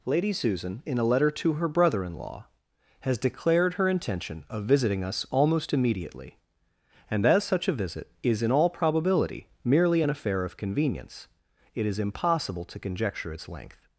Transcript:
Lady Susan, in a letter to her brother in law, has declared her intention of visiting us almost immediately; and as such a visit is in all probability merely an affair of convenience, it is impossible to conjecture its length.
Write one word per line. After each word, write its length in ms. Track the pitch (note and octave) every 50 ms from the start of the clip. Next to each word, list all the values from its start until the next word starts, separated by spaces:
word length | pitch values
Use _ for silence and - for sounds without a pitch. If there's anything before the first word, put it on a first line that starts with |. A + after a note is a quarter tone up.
| _
Lady 280 | C3 C#3 E3+ F#3 G#3 F#3+
Susan, 480 | - - A2+ G2 E2+ - F#2 F#2 B2+ -
in 140 | - C3
a 60 | A#2+ A#2
letter 260 | A#2 B2 C3 D3 D3+
to 240 | D3 - - E3 D3+
her 140 | D3+ E3+
brother 360 | D#3+ D3+ F3 F3 D#3+ B2 G2 F#2
in 120 | F2 E2+
law, 320 | D2+ A1 G1+ A1+ - - _ _ _ _ _ _ _ _ _ _ _
has 180 | - C3+ B2+ A2+
declared 560 | - C3+ - - - E3 E3 E3+ F3+ F3+ F3
her 120 | - F#3+
intention 560 | F#3+ F#3 F3+ - - G2 E2+ - - E2 D#2+ - _
of 160 | B2 G#2+ G2+
visiting 380 | A2 C#3 C#3+ B2+ G#2 G2 F#2+ F#2
us 240 | F#2 F#2+ - - -
almost 440 | - C3 D3 D3+ D#3+ D#3+ D3+ - -
immediately; 640 | C3+ B2 A#2+ G#2+ F#2 E2+ - - B1+ C2 C2+ - _ _ _ _ _ _ _ _ _ _ _ _ - _ _
and 120 | A2 G#2 G2+
as 200 | B2+ E3 G3+ -
such 240 | - F#3+ F3 -
a 60 | - D#3
visit 360 | A#2 G2 E2+ - D#2 - _ _ _ -
is 180 | A#2+ A2+ G#2+
in 100 | A#2 A2+
all 200 | B2+ D3 E3 F3
probability 760 | - - E3 D#3+ D#3 D#3+ D#3+ F#3 F#3+ E3 G2+ - - - - _ _ _ _
merely 380 | A#2+ C3 E3 F3 F3 E3+ E3
an 80 | D#3 C#3+
affair 340 | C3+ - - G#2+ G2 F#2+ F#2
of 100 | F2 -
convenience, 720 | - G#2+ G2 G2 C3+ D#3+ C#3 F#2 C2+ G1+ - - - - _ _ _ _ _ _ _ _ _ _
it 100 | B2 G#2+
is 140 | G#2+ G2 G#2
impossible 680 | G#2 G2+ - - - F3 E3+ D#3+ - - F2+ F2 F2
to 160 | - - G2+
conjecture 500 | - G2+ F#2 F2+ A2 G#2 - - - E2
its 160 | D#2 D#2 -
length. 420 | - E2+ D2 G#1+ - - _ _ _ _